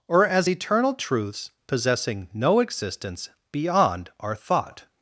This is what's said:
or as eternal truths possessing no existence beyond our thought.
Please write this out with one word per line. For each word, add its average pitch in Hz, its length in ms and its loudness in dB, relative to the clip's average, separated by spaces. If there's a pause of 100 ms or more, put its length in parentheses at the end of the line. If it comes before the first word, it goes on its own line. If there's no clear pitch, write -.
or 180 180 6
as 185 240 2
eternal 214 460 0
truths 110 580 -4 (160)
possessing 117 680 -2
no 143 260 2
existence 101 720 -6 (220)
beyond 147 580 0 (100)
our 107 160 -4
thought. - 540 -4 (140)